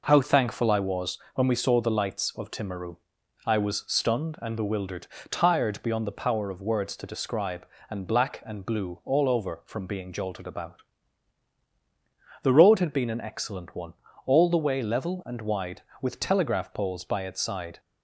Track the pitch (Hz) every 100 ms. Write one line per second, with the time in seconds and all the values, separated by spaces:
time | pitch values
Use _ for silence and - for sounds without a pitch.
0 | - 147 - 143 123 - 117 104 98 92
1 | 90 - - - 131 123 - 120 117 107
2 | 101 - - - 104 - 101 90 87 85
3 | _ _ _ _ - 110 104 98 - -
4 | - 120 160 151 113 113 104 104 95 90
5 | - - - - 175 165 113 101 117 110
6 | 107 - 127 110 101 92 98 110 98 -
7 | 95 - - 113 98 90 - - - 104
8 | 92 113 131 - - 104 95 110 92 87
9 | - 139 139 123 92 82 _ 110 92 101
10 | 92 87 95 90 90 82 85 - _ _
11 | _ _ _ _ _ _ _ _ _ _
12 | _ _ - - 135 131 190 220 170 139
13 | 120 113 - - - 95 87 - 85 -
14 | - - - 139 175 165 147 135 110 117
15 | 160 185 - 123 107 104 90 92 _ -
16 | 127 - - - 139 98 92 - 98 92
17 | - 104 95 - - 98 85 85 _ _